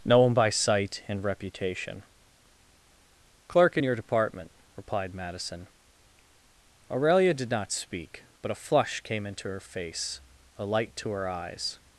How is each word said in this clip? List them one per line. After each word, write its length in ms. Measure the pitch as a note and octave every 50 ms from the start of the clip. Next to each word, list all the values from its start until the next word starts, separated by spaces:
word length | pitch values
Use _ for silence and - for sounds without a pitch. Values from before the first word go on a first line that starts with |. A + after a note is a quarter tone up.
| -
"Know 200 | - A#2+ B2 B2+
him 80 | B2 A#2
by 160 | A#2+ A2+ G#2+
sight 540 | - - - - G#2+ G2+ G2+ G2 - - -
and 160 | - G#2 G2 G2
reputation. 800 | G2+ F#2+ - G2 F#2+ - - G2 F#2 F#2 - - - G#2 G2+ - _ _ _ _ _ _ _ _ _ _ _ _ _ _ _ _ _ _ _ _ _ _ _ _ _ _ _ _
Clerk 300 | - - F3 F3+ E3+ -
in 60 | D#3+
your 140 | C#3+ C3 B2
department," 560 | A2 - - B2 A2+ A2 G2+ F#2 F#2+ E2 D#2 _ - _ _ _
replied 380 | - - - A2 G2+ F#2+ F#2 F#2+
Madison. 520 | F#2+ F#2 F2 F2 F2+ - - F2 F2 F2+ - _ _ _ - _ _ _ _ _ - _ _ _ _ _ _ _ _ _ _ _ _ _ _
Aurelia 420 | - B2+ C#3+ D#3 F3 F#3+ F#3 F#3 E3
did 160 | C3 C3 A2+
not 220 | B2 A2 G2 -
speak, 520 | - - - _ - F2+ D#2+ - - - - - _ _
but 100 | - G#2
a 40 | G#2
flush 460 | - - - D#3 C#3+ A#2 - - -
came 240 | _ - A2+ G#2+ G#2
into 220 | G2+ G2 - -
her 120 | G#2 F#2+ F#2+
face, 640 | - - - F#2 F2 E2 D#2+ - - - - - - - - _ _ _ _
a 80 | - G#2+
light 300 | G2+ G#2+ A2 A#2 - -
to 120 | - - A2+
her 180 | G#2 G2 F#2+
eyes. 520 | F#2 F2+ F2 E2+ - - - - - - - _ - _